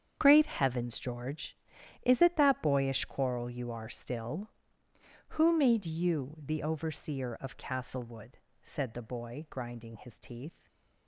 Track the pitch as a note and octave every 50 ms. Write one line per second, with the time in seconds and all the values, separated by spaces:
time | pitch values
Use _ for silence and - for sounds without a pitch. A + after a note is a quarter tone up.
0 | _ _ _ _ - C#4 D4 D4+ D4+ - - - C#3+ C3 B2 B2+ A#2+ B2 - -
1 | - B2+ A#2+ A#2+ A#2+ C3+ D3 - - - - _ _ _ - - - - - -
2 | - - B3+ - F4 F4 F4 - C#4+ C#4+ C4 - - D3+ C#3 C#3 C3+ C3+ C3 -
3 | - - - - C3+ B2+ B2 A#2+ A#2+ B2 A#2+ B2 B2 A#2+ A#2 A#2 A2 A2 - -
4 | - - B2+ A#2 A2+ A#2 C3+ F3+ G#3 - _ _ _ _ _ _ _ _ _ _
5 | _ - - - _ - - - D#4 E4+ E4+ D#4+ C#4+ B3 A#3 A3 - E3 D#3+ E3
6 | F3 F3 E3 D3+ C3 C3+ D3+ D#3 D3+ B2+ D#3 D3+ C#3 D#3 D#3+ C#3+ D#3+ D#3+ D3+ -
7 | - - D3 C3+ C3 B2 A#2 - - B2+ - - - - C3 C3 B2 - - C3
8 | A#2+ A#2 A#2+ A2 A2 C3 - _ _ _ _ _ _ - - - C#3 A#2 A2+ B2
9 | A2+ - B2+ A#2 A#2 A#2 A#2+ C#3+ D#3 _ - C3+ A#2+ A#2+ A#2+ A#2 A2+ A2+ A#2 -
10 | - A#2+ - - - - A#2+ A#2 B2+ F3 - _ - _ _ _ _ _ _ _
11 | _